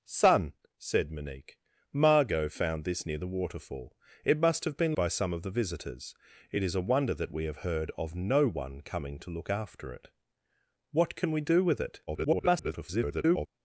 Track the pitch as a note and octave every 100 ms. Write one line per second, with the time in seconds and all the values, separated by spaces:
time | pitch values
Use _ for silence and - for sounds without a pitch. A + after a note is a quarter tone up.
0 | - - G3 D3 D#2 - _ _ - G#2
1 | D#2 D#2 C#2+ C2+ - _ _ _ _ C#3+
2 | D#3 D3+ B2 D#2+ D2+ - E2 D#2+ D#2 F2
3 | D#2+ D#2 F2+ F#2 F2+ E2 - C2+ B1 _
4 | _ - - D3+ E3 D#3+ D#3+ D3 E3 D3+
5 | F2 - F#2 E2+ F#2+ G2+ F#2+ E2+ - B1
6 | - - _ - _ G#2 F#2 F#2 F#2 C3
7 | C3+ D#2 E2 D2+ D#2+ D2 F#2 D#2+ D#2 -
8 | E2 F2 F#2+ C#3 C#3 D#2+ C2+ C2+ - F2
9 | C#2 C#2+ - E2 - G2+ G#2+ - C2+ B1
10 | - _ _ _ _ _ _ _ _ D3
11 | E3+ - E3 D#3 D3 E3+ F#3 C3+ - -
12 | - D#2 A#2+ F3+ F3+ F3+ D2+ E2+ - F#2+
13 | D2 D#2 D#3+ F3 D2+ _